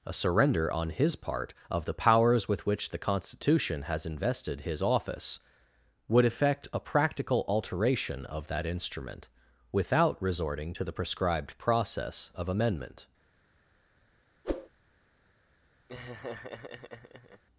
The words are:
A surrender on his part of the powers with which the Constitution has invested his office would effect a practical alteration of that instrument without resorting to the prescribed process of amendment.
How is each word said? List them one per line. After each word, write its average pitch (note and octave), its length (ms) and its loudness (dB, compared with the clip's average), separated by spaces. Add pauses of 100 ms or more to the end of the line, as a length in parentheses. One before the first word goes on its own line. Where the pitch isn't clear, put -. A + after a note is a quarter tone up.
A F2+ 80 -4
surrender F#2+ 580 4
on E2 180 0
his C#3+ 260 2
part - 380 -6 (160)
of - 160 0
the - 80 -2
powers A#2 540 6
with G2+ 180 0
which G#2 240 0
the - 80 -6
Constitution G2 840 0
has D#2+ 220 -4
invested D#2+ 560 -4
his D#2+ 200 -4
office - 580 0 (680)
would B2 180 6
effect C#3+ 480 0
a A#2 60 -2
practical - 680 0
alteration G2+ 800 0
of D2+ 220 -8
that D#2 180 -4
instrument C2+ 600 -6 (440)
without C3 500 2
resorting E2 520 -2
to F#2 120 -4
the - 100 -4
prescribed E2+ 680 0
process - 760 0
of F2 120 -2
amendment. F#2+ 600 0 (4000)